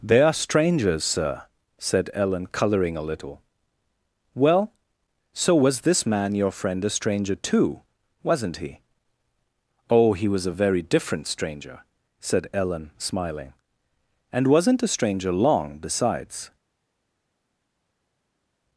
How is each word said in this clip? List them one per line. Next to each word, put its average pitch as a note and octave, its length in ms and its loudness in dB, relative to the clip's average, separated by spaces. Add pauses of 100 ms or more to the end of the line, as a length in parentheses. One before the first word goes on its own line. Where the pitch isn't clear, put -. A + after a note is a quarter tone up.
"They A2+ 180 6
are D#3 120 4
strangers, D3 680 0
Sir," C#2+ 400 -4 (340)
said - 360 0
Ellen, F#2+ 340 -2
colouring F#2+ 500 0
a D#2 40 -6
little. D2+ 400 -10 (920)
"Well, E3 400 2 (600)
so - 220 2
was C3+ 260 4
this E3+ 240 0
man G2+ 280 0
your G2+ 180 0
friend F#2 320 -4
a G#2 60 -2
stranger, G2+ 460 -4
too, A2 460 -2 (420)
wasn't A2+ 340 -2
he?" C#2 240 -12 (1080)
"Oh, A#2 240 6
he G2+ 140 -2
was G2 180 0
a F#2 60 -2
very F#2 320 2
different E2 440 -2
stranger," - 580 -8 (340)
said - 340 -2
Ellen, F2 440 -4
smiling, D#2 560 -6 (800)
"and B2+ 140 0
wasn't F3 360 4
a A3 60 -2
stranger G2 440 -2
long, F2+ 460 0
besides." E2+ 720 -6 (2250)